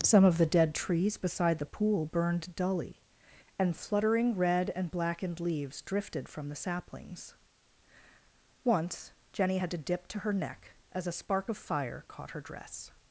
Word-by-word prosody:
Some 200 -3 +10
of 180 -3 +7
the 170 - +7
dead 160 -1 +5
trees 180 +6 +1
beside 170 -2 +1
the 145 - -3
pool 210 0 +1
burned 170 +1 -1
dully, 185 0 -2 0.6
and 180 -3 +2
fluttering 225 +3 +2
red 180 0 +3
and 185 -1 -2
blackened 170 0 -2
leaves 150 -5 -3
drifted 200 +1 -3
from 145 -2 -8
the 145 - -7
saplings. 175 +3 -7 1.3
Once 180 -9 +1 0.2
Jenny 190 -1 +1
had 180 -2 -1
to 175 - -2
dip 180 +3 -3
to 210 - -5
her 210 -1 -1
neck 195 - -4 0.2
as 185 -1 -4
a 175 - -1
spark 195 +4 -1
of 220 - -2
fire 140 -5 -4
caught - - -12
her - - -7
dress. - - -11
180 Hz, 165 wpm, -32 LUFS, 170-195 Hz, 1.3 s, Some